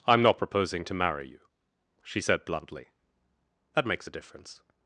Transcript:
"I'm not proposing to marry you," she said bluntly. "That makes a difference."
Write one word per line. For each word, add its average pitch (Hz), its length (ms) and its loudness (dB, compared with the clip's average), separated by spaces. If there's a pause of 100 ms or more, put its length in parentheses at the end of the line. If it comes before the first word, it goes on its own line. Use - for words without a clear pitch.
"I'm 120 140 6
not 113 160 6
proposing 92 480 -2
to - 80 -8
marry 80 360 -2
you," 60 100 -20 (640)
she - 180 -6
said - 260 0
bluntly. 76 420 -8 (840)
"That 147 120 0
makes 92 220 -4
a - 60 -12
difference." - 500 -16 (240)